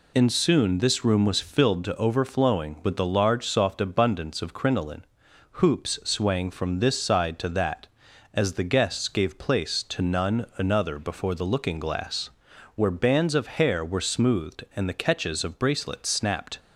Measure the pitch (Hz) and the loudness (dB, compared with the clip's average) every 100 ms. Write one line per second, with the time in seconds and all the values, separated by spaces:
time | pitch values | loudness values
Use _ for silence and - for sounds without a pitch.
0 | _ 131 120 - - 170 101 92 123 - | _ 4 4 4 4 4 4 2 2 2
1 | 117 107 104 95 - - 127 90 90 - | 4 4 4 2 0 4 4 2 -4 -2
2 | 113 120 131 - 131 95 78 76 101 90 | 0 0 -2 2 2 2 -2 -4 -4 0
3 | 92 98 104 120 - - 98 - 98 90 | 2 4 4 2 0 2 0 0 -2 2
4 | 120 87 80 - - - 135 120 76 76 | 2 0 -6 -8 -10 -2 0 0 -2 -10
5 | - _ _ - _ - 180 117 - - | -16 _ _ -20 _ 0 2 2 -4 -8
6 | - - 104 92 92 - 90 90 123 - | -6 -2 0 0 -4 -4 -4 0 0 0
7 | - 95 85 82 90 90 82 76 - _ | 0 0 0 -4 -4 -2 -2 -4 -14 _
8 | - - _ - 98 90 90 131 110 - | -20 -20 _ -2 -2 -2 0 2 2 -2
9 | - - 95 - - 123 78 - - - | -4 -2 -2 -2 -2 -2 -2 -6 -6 -4
10 | 87 90 95 113 - - 95 104 85 73 | 0 0 0 -2 -4 -4 0 2 0 -4
11 | 80 - 98 85 90 131 - 80 78 76 | -8 -4 -4 -2 -2 -2 -2 -4 -4 -4
12 | - - - _ _ - - - 104 90 | -6 -8 -10 _ _ -20 -16 -2 -2 2
13 | 120 143 170 147 - - 156 87 82 92 | 2 2 2 0 -2 0 2 2 -2 -2
14 | - - 120 104 78 - - - 92 - | -2 0 2 2 -4 -14 -12 -6 -4 -2
15 | - 165 - 80 87 - 131 143 - - | -2 -2 -4 -4 -6 -2 -2 -2 -6 -8
16 | - - 107 87 - - _ | -6 -2 -2 -4 -8 -18 _